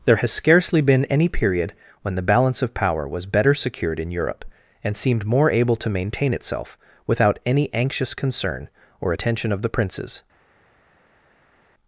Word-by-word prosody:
There 115 Hz, -, +7 dB
has 115 Hz, +1 st, 0 dB
scarcely 165 Hz, +3 st, +5 dB
been 135 Hz, -1 st, +4 dB
any 150 Hz, +5 st, +2 dB
period 90 Hz, -, -1 dB, 0.3 s
when 100 Hz, -3 st, -5 dB
the 95 Hz, -, -3 dB
balance 125 Hz, +7 st, +3 dB
of 125 Hz, -1 st, -2 dB
power 80 Hz, -8 st, -1 dB
was 90 Hz, +6 st, -7 dB
better 105 Hz, +7 st, +4 dB
secured 110 Hz, -, -3 dB
in 80 Hz, +2 st, -6 dB
Europe, 90 Hz, -, -5 dB, 0.4 s
and 105 Hz, 0 st, -3 dB
seemed 115 Hz, -2 st, +1 dB
more 135 Hz, +8 st, +3 dB
able 120 Hz, 0 st, +2 dB
to 115 Hz, 0 st, -5 dB
maintain 105 Hz, +7 st, -2 dB
itself -, -, -6 dB, 0.3 s
without 105 Hz, -1 st, +3 dB
any 140 Hz, +4 st, +1 dB
anxious 130 Hz, +3 st, -2 dB
concern 130 Hz, -2 st, -3 dB, 0.3 s
or -, -, -1 dB
attention 115 Hz, -1 st, -2 dB
of 100 Hz, -1 st, -2 dB
the 115 Hz, -, -1 dB
princes. 110 Hz, -5 st, -4 dB
115 Hz, 160 wpm, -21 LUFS, 100-130 Hz, 0.4 s, There